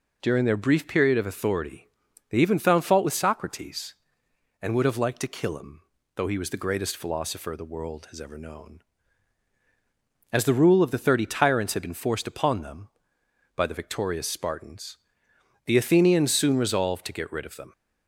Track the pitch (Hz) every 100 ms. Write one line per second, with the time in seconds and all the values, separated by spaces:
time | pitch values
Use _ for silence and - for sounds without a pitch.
0 | _ _ 117 123 123 104 123 151 - 165
1 | 135 123 101 - 110 92 73 - _ _
2 | _ _ _ 110 175 190 - 175 - 196
3 | 170 - 185 226 - - - - - _
4 | _ _ _ _ _ _ 98 117 135 120
5 | 120 123 131 - 104 73 69 73 _ _
6 | _ - 92 101 90 92 92 98 95 -
7 | 85 80 80 - - 80 82 82 80 78
8 | - 80 71 76 80 78 - 76 _ _
9 | _ _ _ _ _ _ _ _ _ _
10 | _ _ _ 120 120 127 165 185 151 120
11 | - 127 107 - 143 127 104 98 87 87
12 | 123 113 - - 156 110 73 73 101 _
13 | _ _ _ _ _ - 87 82 - -
14 | 98 82 - - 87 78 - 90 - -
15 | _ _ _ _ _ _ - 120 - 170
16 | 180 175 143 - 147 135 113 101 92 90
17 | - - 82 80 80 - 64 _ _ _